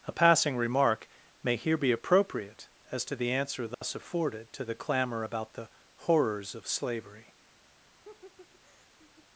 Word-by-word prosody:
A - - -4
passing 165 -5 +6
remark 120 0 +2 0.4
may 120 - +2
here 160 +8 +1
be 135 -4 +3
appropriate 120 - +1 0.2
as - - -2
to - - -5
the 120 0 -1
answer 135 -2 -1
thus 120 +2 -6
afforded 130 -10 -4
to 130 - -6
the 115 0 -5
clamor 125 -3 -1
about 110 0 -6
the 115 - -10 0.3
"horrors 110 - +1
of 115 - -13
slavery." 110 -2 -4
120 Hz, 135 wpm, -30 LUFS, 110-140 Hz, 0.4 s, passing